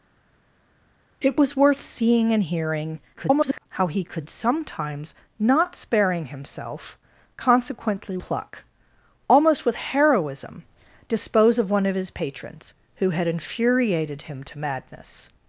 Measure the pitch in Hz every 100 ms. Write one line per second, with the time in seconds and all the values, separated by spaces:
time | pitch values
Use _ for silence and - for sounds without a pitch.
0 | _ _ _ _ _ _ _ _ _ _
1 | _ _ 269 269 277 269 285 277 - -
2 | 226 233 226 220 156 165 160 156 156 160
3 | _ - - 285 294 - _ - 185 175
4 | 175 170 147 - 233 311 302 - 147 147
5 | 151 - _ _ 214 277 349 - - 214
6 | 196 175 135 135 139 - 110 143 - -
7 | _ _ _ - - 247 - 240 - 196
8 | - 185 - 131 - - _ _ _ _
9 | _ _ - 269 320 302 247 - - 277
10 | 302 240 151 139 - - - _ _ -
11 | _ 220 - 220 220 240 190 202 196 190
12 | 185 - 147 139 - - - _ _ _
13 | 185 165 170 165 - - 240 247 240 170
14 | 151 143 - 135 139 147 147 131 - -
15 | - - - _